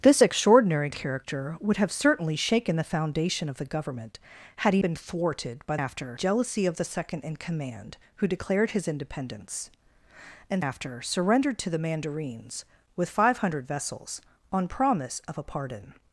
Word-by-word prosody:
This 275 +1 +10
extraordinary 190 - +7
character 140 +2 -5
would 210 0 +2
have 205 -3 +2
certainly 170 - +3
shaken 225 +1 +2
the 160 - 0
foundation 160 +1 -1
of 130 - -10
the 145 - -6
government, 130 -7 -7 0.4
had 210 - +3
he 195 0 +5
been 180 -4 +1
thwarted 155 -7 -4
by 150 - -2
after 135 -3 -5
jealousy 205 - +1
of 175 -2 0
the 175 - 0
second 170 -2 -6
in 155 +1 -7
command, 135 -11 -8 0.2
who 205 - 0
declared 195 +4 +1
his 205 -6 -2
independence, 140 - -6 0.8
and 190 -4 0
after 130 -5 -5
surrendered 225 - +2
to 190 - -3
the 165 -2 -1
mandarines 150 -7 -5 0.3
with 175 -2 -1
five 235 +5 +4
hundred 155 - -2
vessels, 145 -1 -5 0.3
on 190 -2 0
promise 195 - +1
of 165 - -10
a 150 - -6
pardon. 135 - -9
160 Hz, 160 wpm, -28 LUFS, 145-195 Hz, 0.8 s, This